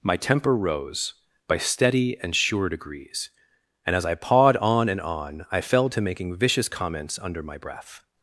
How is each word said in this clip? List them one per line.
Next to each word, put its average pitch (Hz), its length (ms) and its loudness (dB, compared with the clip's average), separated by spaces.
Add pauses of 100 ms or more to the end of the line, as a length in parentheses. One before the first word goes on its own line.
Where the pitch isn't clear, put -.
My 90 140 2
temper 139 380 2
rose, 78 580 -4 (340)
by 90 120 2
steady 123 640 2
and 85 120 -4
sure 98 340 0
degrees, 73 600 -8 (560)
and 90 100 2
as 90 80 2
I 85 120 0
pawed 127 420 6
on 113 320 2
and 98 100 -2
on, 78 520 -8
I 90 100 0
fell 127 280 2
to 120 120 -4
making 92 360 -4
vicious 123 300 0
comments 80 540 -6
under 85 220 -6
my 73 160 -12
breath. - 440 -14 (220)